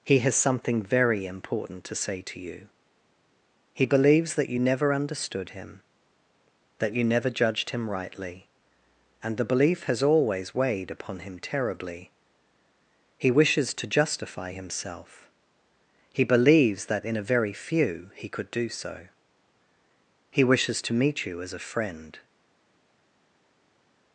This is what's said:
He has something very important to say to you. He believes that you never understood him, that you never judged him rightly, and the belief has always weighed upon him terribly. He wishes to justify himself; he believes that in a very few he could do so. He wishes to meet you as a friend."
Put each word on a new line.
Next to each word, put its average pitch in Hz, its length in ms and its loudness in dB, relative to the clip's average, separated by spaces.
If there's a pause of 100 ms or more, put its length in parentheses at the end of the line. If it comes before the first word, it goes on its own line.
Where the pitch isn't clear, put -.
He 135 160 4
has 123 160 2
something 123 460 0
very 117 440 2
important 92 600 -8
to 104 100 -8
say 95 280 -6
to - 160 -14
you. 90 280 -12 (1040)
He 135 120 2
believes 143 500 4
that 147 140 0
you 123 100 -2
never 131 360 2
understood 143 560 -4
him, 95 320 -16 (960)
that 107 160 -2
you 120 100 0
never 117 260 2
judged 113 400 0
him 117 200 -4
rightly, 92 580 -8 (760)
and 113 140 -4
the 120 80 0
belief 139 400 2
has 120 180 0
always 127 520 2
weighed 117 360 -2
upon 95 300 -10
him 92 180 -12
terribly. 92 720 -6 (1080)
He 135 120 4
wishes 143 440 4
to - 120 -8
justify 101 680 -2
himself; 90 760 -12 (800)
he 131 140 2
believes 123 640 6
that 104 180 -2
in 113 140 -2
a 104 100 -6
very 117 240 2
few 95 640 -2
he - 140 -12
could - 200 -8
do 117 200 -4
so. 87 380 -12 (1200)
He 139 140 4
wishes 120 380 2
to - 120 -4
meet 135 320 0
you 90 160 -8
as 90 100 -10
a 90 140 -12
friend." 82 540 -6 (1900)